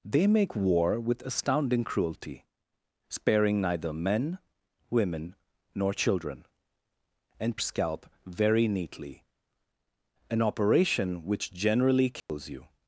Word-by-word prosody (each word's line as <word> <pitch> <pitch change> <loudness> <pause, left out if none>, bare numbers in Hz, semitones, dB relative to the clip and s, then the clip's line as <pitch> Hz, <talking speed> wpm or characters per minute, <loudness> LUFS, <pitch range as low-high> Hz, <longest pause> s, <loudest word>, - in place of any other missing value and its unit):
They 145 - +3
make 210 - +3
war 90 -1 +2
with 120 +1 -2
astounding 130 -2 0
cruelty, 80 -7 -4 0.6
sparing 105 -1 +2
neither 85 -3 -2
men, 105 - -1 0.5
women, 90 -7 -1 0.4
nor 100 0 0
children, 80 -10 -1 0.9
and 115 +1 -2
scalp - - -2 0.2
very 110 +5 +2
neatly, 80 -7 -6 1.1
an 115 0 +1
operation 105 - +2
which 100 -1 -3
generally 125 +7 +3
kills 75 - -9
you. 65 -2 -12
105 Hz, 105 wpm, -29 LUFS, 85-120 Hz, 1.1 s, They